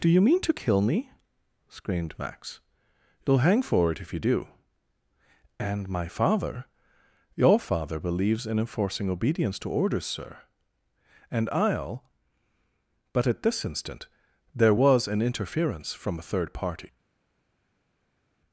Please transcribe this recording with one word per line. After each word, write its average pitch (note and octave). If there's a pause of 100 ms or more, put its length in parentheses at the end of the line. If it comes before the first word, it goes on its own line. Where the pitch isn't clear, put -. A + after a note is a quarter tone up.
"Do E3+
you F3
mean D4
to D#4+
kill G2
me?" C#3+ (580)
screamed E2+
Max. - (640)
"You'll C3+
hang F#3+
for F2
it D#2+
if E2+
you E2+
do. G#2+ (1120)
And G2+
my F2+
father" B2 (680)
"Your E3
father D#2+
believes F#2+
in A2
enforcing G2+
obedience A2+
to E2+
orders, B2
sir; - (880)
and A2+
I'll" B2 (1000)
But A#2+
at A#2+
this -
instant - (480)
there A2+
was B2+
an G#2+
interference A#2+
from F2
a -
third F2+
party. - (1600)